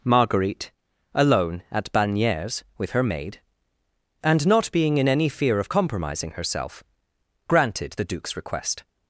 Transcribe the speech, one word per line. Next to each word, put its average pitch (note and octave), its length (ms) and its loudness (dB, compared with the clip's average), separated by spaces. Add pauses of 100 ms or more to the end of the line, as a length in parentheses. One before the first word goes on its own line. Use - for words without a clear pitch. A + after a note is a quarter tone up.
Marguerite, A2+ 680 2 (420)
alone F#2+ 580 2
at G#2+ 200 -6
Bagnères G#2 720 0 (140)
with F#2+ 140 -6
her B2 120 0
maid, E2+ 360 -6 (840)
and D#3 240 2
not A3 240 2
being D#3 260 2
in C3+ 100 4
any D3 200 2
fear B2+ 300 0
of G2+ 120 -4
compromising E2 640 -2
herself, - 520 -8 (640)
granted C#3+ 480 2
the G#2+ 80 -2
duke's F2 320 -6
request. - 480 -8 (260)